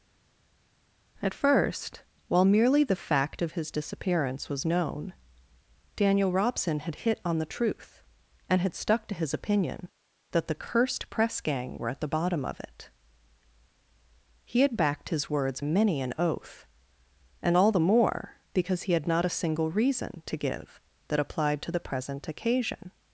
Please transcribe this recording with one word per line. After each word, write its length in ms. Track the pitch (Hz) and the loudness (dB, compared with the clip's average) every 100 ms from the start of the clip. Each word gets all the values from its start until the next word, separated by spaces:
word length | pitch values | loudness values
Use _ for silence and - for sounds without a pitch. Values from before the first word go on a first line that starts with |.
| _ _ _ _ _ _ _ _ _ _ _ - | _ _ _ _ _ _ _ _ _ _ _ -4
At 120 | 190 | -4
first, 680 | - 277 254 160 - - - _ _ _ | 0 4 4 2 -2 -12 -14 _ _ _
while 160 | 175 | 4
merely 400 | 190 208 240 285 | 6 6 6 4
the 120 | 294 - | 4 0
fact 440 | - 143 139 - | 2 0 0 -2
of 120 | 165 | -4
his 180 | - 151 | -2 -4
disappearance 800 | 151 - - 190 175 135 135 - | -4 -6 -6 0 2 0 -4 -6
was 180 | 139 160 | -4 0
known, 480 | 175 160 147 170 - _ _ _ _ _ _ _ | 0 0 -4 -10 -14 _ _ _ _ _ _ _
Daniel 380 | - 202 196 196 | 0 4 4 4
Robson 480 | 180 220 - - 151 | 2 0 0 -2 -2
had 260 | 165 156 | -2 -2
hit 160 | 226 - | -2 -2
on 140 | 175 165 | -2 -2
the 80 | 156 | -2
truth, 560 | - 240 - - - _ _ _ _ - | -2 -2 -2 -12 -20 _ _ _ _ 0
and 120 | 185 | 0
had 140 | 180 | 0
stuck 320 | - - 233 - | -2 0 0 0
to 60 | |
his 180 | 165 156 | -4 -2
opinion 560 | 156 - 208 151 - - _ _ _ _ | -2 0 0 0 -4 -12 _ _ _ _
that 160 | 170 - | 0 0
the 60 | |
cursed 540 | 156 - 233 254 - - | -6 -2 0 0 -2 -8
press 320 | - 226 - | -2 -2 -2
gang 380 | - 135 127 139 | -4 -4 -4 -4
were 100 | 117 | -6
at 120 | 139 | -4
the 80 | 147 | -2
bottom 360 | 156 175 170 | 0 0 0
of 140 | 113 - | -4 -6
it. 320 | - - - _ _ _ _ _ _ _ _ _ _ _ _ _ _ _ | -12 -16 -20 _ _ _ _ _ _ _ _ _ _ _ _ _ _ _
He 160 | _ 233 | _ 2
had 160 | 269 233 | 2 2
backed 340 | 151 147 - | 0 -2 -4
his 200 | 156 - | -4 -2
words 300 | 147 135 135 | -2 -2 -2
many 400 | 147 175 220 143 | 0 2 2 0
an 120 | 127 - | -2 0
oath, 480 | 170 - - - - _ _ _ _ _ _ _ | 0 -2 -8 -20 -20 _ _ _ _ _ _ _
and 140 | 170 175 | 0 4
all 160 | 208 | 4
the 80 | 202 | 4
more 560 | 165 233 214 - 50 - _ | 4 4 2 0 -10 -16 _
because 320 | 185 175 185 | -4 -2 -4
he 80 | - | 0
had 160 | 170 156 | 0 2
not 180 | 165 175 | 0 0
a 40 | |
single 400 | - 160 156 160 | -2 -2 0 0
reason 520 | 180 254 254 - - - | 0 0 0 -6 -10 -8
to 100 | 147 | -4
give 440 | 139 - - - _ _ _ | -4 -4 -10 -20 _ _ _
that 120 | 151 | -2
applied 420 | 147 - 151 147 | -2 -2 0 -2
to 100 | - | -4
the 80 | 165 | -6
present 480 | - 131 - 139 - | -4 -6 -4 -8 -8
occasion. 640 | - 226 254 226 - 185 _ _ | -6 -2 0 -2 -8 -12 _ _